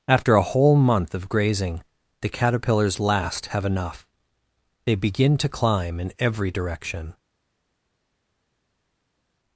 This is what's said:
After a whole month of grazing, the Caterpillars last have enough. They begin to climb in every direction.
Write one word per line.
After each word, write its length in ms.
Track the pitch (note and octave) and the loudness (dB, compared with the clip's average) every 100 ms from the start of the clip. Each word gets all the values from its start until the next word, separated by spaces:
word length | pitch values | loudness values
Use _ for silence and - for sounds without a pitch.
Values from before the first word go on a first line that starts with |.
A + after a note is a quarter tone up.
| - | 2
After 280 | C3 - | 2 6
a 60 | A2 | 4
whole 340 | - C3 D3 | 4 2 6
month 380 | D3 B2+ A2 E2+ | 6 4 2 0
of 160 | F#2 F#2 | -8 -4
grazing, 540 | A2 G#2 G2+ F#2 E2+ - _ _ _ | 0 0 -2 -4 -6 -14 _ _ _
the 80 | G#2+ | -8
Caterpillars 720 | - A#2+ A#2 - G#2+ G#2 F#2 | 0 0 0 0 2 0 0
last 480 | G#2 G2+ E2 - - | 0 0 -2 -8 -6
have 180 | G#2+ | -4
enough. 400 | G2 F#2+ F2 - _ _ _ _ _ _ _ _ | -2 -2 -4 -10 _ _ _ _ _ _ _ _
They 100 | - | -2
begin 420 | G2+ G#2+ G2 C3+ D3 | 0 -2 2 2 2
to 100 | C#3+ | -2
climb 520 | - A#2 G2+ E2+ E2+ | 0 0 0 -4 -6
in 120 | F#2 - | -8 -4
every 320 | B2 G#2+ G2 | -4 -2 -4
direction. 640 | F#2 F2+ E2 - F2 D#2+ - _ _ _ _ _ _ _ _ _ _ _ _ _ _ _ _ _ _ _ _ _ _ _ | -4 -6 -8 -10 -10 -12 -16 _ _ _ _ _ _ _ _ _ _ _ _ _ _ _ _ _ _ _ _ _ _ _